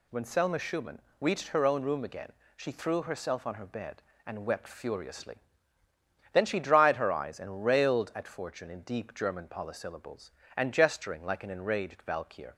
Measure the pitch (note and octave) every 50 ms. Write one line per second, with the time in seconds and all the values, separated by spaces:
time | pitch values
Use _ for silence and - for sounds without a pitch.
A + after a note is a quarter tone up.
0 | _ _ - A#2+ A#2 - - F3 F3 F#3 F3 D3 - - - E3 A#2 E2 - -
1 | _ _ _ _ C#3 D#3 G3 - - - - D#3+ C#3 C3+ C#3+ C#3+ C3 C#3 D3 C#3+
2 | A#2+ G#2 - - - - - _ _ _ _ - - D3+ B2+ - - D#3+ E3 E3+
3 | D#3 E3 D#3 - - D#3 C3 B2 - A#2+ G#2 A2 G2+ F2+ - A2+ F#2+ D2 C#2 -
4 | _ _ _ _ _ - A2 G#2 G2+ A2 A2 - - - - - - A#2+ G#2+ F#2+
5 | D#2+ B1+ - - - - - - _ _ _ _ _ _ _ _ _ _ _ _
6 | _ _ _ _ _ - - F3+ A3 G#3+ - F#3 C#3 C3+ D3+ D3+ D3+ D3+ C3 B2+
7 | B2 G2 F2 D2+ C#2+ D2+ D#2+ - F#2 G2 F#2+ G2 G#2 A#2 B2+ C#3 C#3 C#3 B2+ A#2+
8 | G#2 - - G#2+ - - - - F#2 E2+ - - F#2 E2+ F2+ F2+ F2 - A#2+ A#2
9 | A2 - - - G#2+ G2 F#2 F2+ E2+ D#2+ - F#2+ E2+ D#2+ D#2+ - - F2+ E2+ D2+
10 | - D#2 D2 - - - _ _ _ - - - C3 B2+ A#2 E3 D#3+ D3+ - -
11 | - G#2 E2+ D#2 E2 F2+ F#2+ - - G2+ F#2+ F2+ F#2 G#2 G#2+ G#2 F#2+ F2 - -
12 | _ - E2 D#2+ D#2+ _ - - C#2+ B1 -